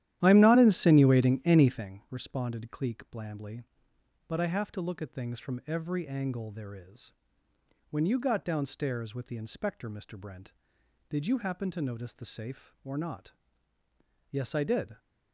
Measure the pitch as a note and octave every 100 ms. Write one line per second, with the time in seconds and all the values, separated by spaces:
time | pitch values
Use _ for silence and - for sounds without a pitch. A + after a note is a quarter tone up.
0 | _ _ F3+ G3+ G#3+ B3 A#3 F#3 E3+ D3+
1 | C3+ C3 B2+ C3 E3+ E3 C3 - G2 F#2+
2 | _ B2+ - C3+ B2 A#2 A2+ - C3 A2
3 | - A#2 G#2+ G#2 G#2 A#2 A#2 _ _ _
4 | _ _ _ E3 E3+ F#3 G#3 - E3+ F3
5 | D#3 - A#2+ A#2+ - B2+ - E3 E3 F3+
6 | D#3 C3+ C3+ A#2+ A2 G#2 G2+ G2+ F2+ G#2+
7 | - _ _ _ _ _ _ _ _ D3+
8 | E3 B3 B3+ G#3 - D#3 C#3 - C#3 B2
9 | A2+ A#2+ - A#2 A2 - G#3 _ A#2 G#2
10 | - G2+ G2+ F#2 F#2+ _ _ _ _ _
11 | _ D3 D#3+ B3+ G3 F3+ F#3+ F3 C3+ A#2
12 | A#2+ - A#2 - A2+ C3 _ _ C3+ C#3
13 | E3+ A2 - _ _ _ _ _ _ _
14 | _ _ _ C#3 B2+ D3+ D3 A#3 G2 -
15 | _ _ _